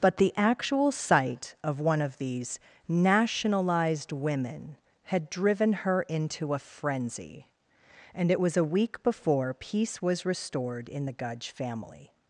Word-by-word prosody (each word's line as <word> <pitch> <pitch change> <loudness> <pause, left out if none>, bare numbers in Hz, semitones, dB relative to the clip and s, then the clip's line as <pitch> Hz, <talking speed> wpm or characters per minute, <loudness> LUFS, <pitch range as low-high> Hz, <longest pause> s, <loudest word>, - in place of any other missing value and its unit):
But 190 -1 +5
the 195 -1 +5
actual 275 +6 +3
sight 130 - +2
of 150 -2 -2
one 155 0 +3
of 140 -2 -3
these 125 -2 -5 0.3
"nationalized 180 - +3
women" 145 -1 -4 0.3
had 175 -5 -2
driven 205 +3 +3
her 185 -1 +1
into 155 -2 -3
a - - -4
frenzy, 135 -4 -6 0.7
and 180 -1 +2
it 185 - +3
was 180 -1 +1
a 170 - +5
week 200 +9 0
before 145 - +1
peace 215 - -3
was 180 0 0
restored 125 -9 -4
in 140 -1 -5
the 135 - -6
Gudge 120 -1 -7
family. 120 -5 -9
160 Hz, 140 wpm, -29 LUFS, 135-190 Hz, 0.7 s, But